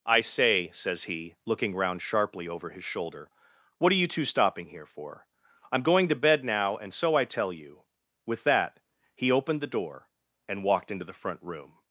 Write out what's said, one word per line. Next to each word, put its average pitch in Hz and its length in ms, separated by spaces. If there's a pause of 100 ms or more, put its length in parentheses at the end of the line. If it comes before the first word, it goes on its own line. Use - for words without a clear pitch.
"I 117 160
say," 104 520
says 90 300
he, 82 320 (100)
looking 107 300
round 90 260
sharply 101 460
over 82 240
his 92 120
shoulder, 78 460 (480)
"what 180 140
are 190 80
you 180 80
two 156 180
stopping 95 440
here 80 180
for? - 400 (440)
I'm 131 120
going 180 240
to 151 80
bed 147 280
now, 104 320
and 98 180
so 165 220
I 135 100
tell 101 280
you!" 76 300 (420)
With 113 180
that, 117 360 (360)
he 127 160
opened 139 300
the 143 60
door, 85 420 (380)
and 98 160
walked 98 260
into 95 160
the - 160
front 87 220
room. 76 340 (140)